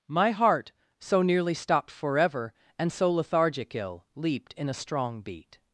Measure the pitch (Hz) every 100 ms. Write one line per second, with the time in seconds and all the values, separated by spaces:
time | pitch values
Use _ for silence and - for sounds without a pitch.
0 | - 156 214 208 226 156 - _ _ _
1 | - 190 180 180 175 165 - 156 - -
2 | 147 139 175 139 113 _ _ - 165 -
3 | 180 170 156 170 165 135 113 117 98 87
4 | _ 139 165 131 _ - 143 127 - 151
5 | 123 113 101 85 - - _